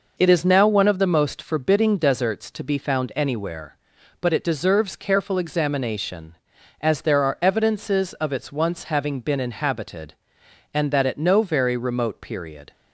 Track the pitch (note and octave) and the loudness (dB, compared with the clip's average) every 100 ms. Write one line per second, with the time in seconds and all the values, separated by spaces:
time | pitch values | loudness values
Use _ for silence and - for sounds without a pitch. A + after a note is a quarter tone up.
0 | _ _ F3+ F3 F3+ F#3 G#3+ G3+ G3 F#3+ | _ _ 4 4 6 6 6 6 4 2
1 | F#3+ E3 D3 - - D3+ B2+ G3+ A3 G3 | 2 2 0 -4 -6 -4 2 2 2 2
2 | C#3+ B2+ A#2+ G2+ - - C3+ C#3+ - C3 | 2 2 0 -2 -10 -10 -4 -2 0 -2
3 | B2+ - C#3 A#2 G2 D#2+ D2+ _ _ _ | -2 -2 -2 -2 -6 -8 -12 _ _ _
4 | _ _ F3 D#3+ - D3+ F3+ G3+ G3+ - | _ _ -2 0 -2 0 2 2 0 -8
5 | - G3 - F#3 E3+ F3 D3 C#3+ A#2+ G#2+ | -2 -2 0 -4 -2 -2 -2 -2 -2 -4
6 | - E2+ D#2+ - _ _ - _ D#3 D#3 | -8 -10 -14 -20 _ _ -20 _ -2 0
7 | - C#3+ C3+ - F3+ F#3+ A3 G#3+ - G3 | 2 2 2 2 0 2 0 -2 -2 -2
8 | F#3 - D3+ C3+ - C#3+ D#3+ F3 - D3+ | -2 -4 -4 -4 -6 -4 -2 -4 -4 -2
9 | C#3+ C#3 A#2 C#3 B2 A2+ D3 A#2 G#2 E2 | -2 -4 -2 -2 -4 -4 -4 -4 -8 -10
10 | D#2 _ _ _ _ _ _ D3+ D3 C#3 | -14 _ _ _ _ _ _ -2 2 2
11 | C3 B2 E3 G3+ G3+ C#3+ B2+ B2 B2 B2 | 2 0 2 2 2 0 0 0 -2 -2
12 | A#2 - - G#2 E2 D2 C#2+ _ _ | -2 -4 -10 -8 -8 -14 -18 _ _